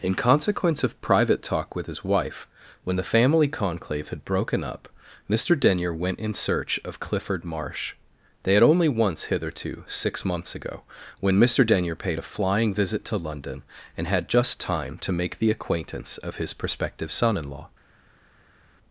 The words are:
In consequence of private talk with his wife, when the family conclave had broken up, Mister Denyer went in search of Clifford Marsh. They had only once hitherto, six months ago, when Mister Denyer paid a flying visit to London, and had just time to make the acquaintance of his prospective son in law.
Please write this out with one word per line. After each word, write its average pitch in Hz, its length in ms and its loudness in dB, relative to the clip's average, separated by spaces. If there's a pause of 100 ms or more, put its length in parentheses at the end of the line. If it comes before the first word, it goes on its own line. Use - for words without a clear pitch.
In 92 140 0
consequence 151 680 2
of 123 180 -4
private 113 420 2
talk - 320 -2
with 87 100 -4
his - 180 -8
wife, 90 440 -2 (360)
when 92 120 -2
the 92 160 -4
family 143 360 4
conclave 85 600 -4
had - 160 -10
broken 98 380 0
up, - 260 -10 (400)
Mister 110 260 2
Denyer 92 380 2
went 87 260 -2
in 107 140 -4
search - 500 -2
of 90 160 -10
Clifford 95 460 -4
Marsh. 80 480 -6 (480)
They 98 140 4
had 104 80 8
only 165 260 6
once 110 360 0
hitherto, 82 600 -4
six - 380 -2
months 87 300 -2
ago, - 260 -10 (380)
when 95 180 4
Mister 123 260 6
Denyer 92 320 4
paid 82 240 -4
a - 120 -10
flying 104 440 2
visit 101 320 0
to 107 120 -2
London, 71 440 -6 (360)
and 85 100 -4
had 90 220 0
just - 280 2
time 76 420 -4
to - 120 -2
make 87 260 -2
the 110 120 2
acquaintance - 680 -4
of - 200 -8
his 80 160 -2
prospective - 580 -4
son 117 240 2
in 73 140 -4
law. 69 200 -12 (1200)